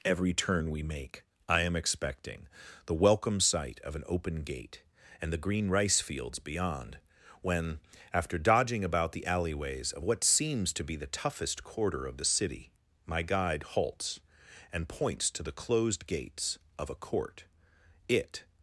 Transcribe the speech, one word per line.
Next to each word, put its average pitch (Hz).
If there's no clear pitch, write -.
Every 92
turn 82
we 76
make 76
I 85
am 87
expecting -
the 85
welcome 101
sight 76
of 73
an 76
open 87
gate 67
and 80
the 80
green 101
rice 98
fields 62
beyond, 73
when, 82
after 87
dodging 113
about 85
the -
alleyways 73
of 73
what 110
seems 139
to -
be 78
the 71
toughest -
quarter 80
of 65
the 67
city, -
my 82
guide 87
halts -
and 82
points -
to -
the 76
closed 113
gates -
of 73
a -
court. -
It -